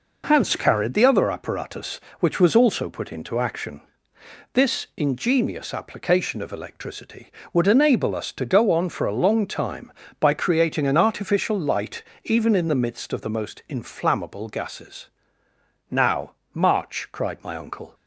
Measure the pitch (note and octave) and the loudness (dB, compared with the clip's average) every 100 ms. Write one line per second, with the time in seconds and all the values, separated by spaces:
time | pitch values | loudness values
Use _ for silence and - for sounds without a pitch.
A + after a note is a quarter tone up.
0 | _ _ - D4 G3+ - - A2 A2 B2+ | _ _ 2 2 2 0 2 2 0 4
1 | B3+ A#3 G#2+ F2+ - F#2+ - - - - | 4 4 2 -2 -4 -6 -6 -10 -12 -14
2 | - - E3 - F3 A3+ B3 - F2+ - | -18 -2 -2 4 4 6 4 2 -6 -6
3 | G#2+ E2 - A#2 B2 - - C#2+ _ _ | -8 -8 -4 -2 -2 -4 -10 -12 _ _
4 | _ _ - - - - C4+ - - - | _ _ -20 -20 -2 2 2 0 -10 -2
5 | C#3+ B2+ A3+ C4+ C#3+ E2+ - A#2+ - A#2+ | 0 0 0 0 0 -4 -8 -8 -8 -10
6 | - F#3 - A2 F2+ E2 E2+ _ G2 - | 0 2 0 -6 -8 -8 -10 _ -12 -12
7 | - - - - - E3+ E3+ B3 D4+ A3 | -16 -18 -20 -20 -2 2 4 6 6 4
8 | B2 F#2 - - A#2+ G3 A#3 E3 F3+ - | 2 -2 -6 -6 2 4 4 2 0 -2
9 | A#2 G#2+ F3 A3+ G3+ - A2+ C2+ - - | -2 2 2 2 0 -2 -4 -6 -12 -20
10 | - _ D3 D3+ - D#3+ E3 - C#3 C#3+ | -20 _ 2 2 0 2 2 2 2 4
11 | G#3+ - G#3 G3+ - G#3 D3 G#2 G#2 - | 2 0 -2 -2 0 -2 0 -2 -2 -10
12 | - - - A3+ A3+ G3+ E3 C#3 A#2+ - | -16 -18 -2 2 4 2 2 0 0 -4
13 | - B2 A2 A2 G#2+ - - C3+ - - | -6 -6 -2 -4 -6 -10 -8 -8 -8 -4
14 | E3+ B2 E2+ G2+ A2 A2+ E2 - - - | -2 0 -4 -10 -8 -6 -8 -12 -18 -20
15 | - _ _ _ _ _ _ _ _ C3 | -20 _ _ _ _ _ _ _ _ 0
16 | B2 D#2 D2 _ _ D#3 F3+ A2+ - - | 0 0 -6 _ _ -2 0 0 -4 -14
17 | - - G#2+ E2+ F#2 D#2+ D#2 - F2+ _ | -14 -6 -6 -6 -10 -10 -10 -12 -14 _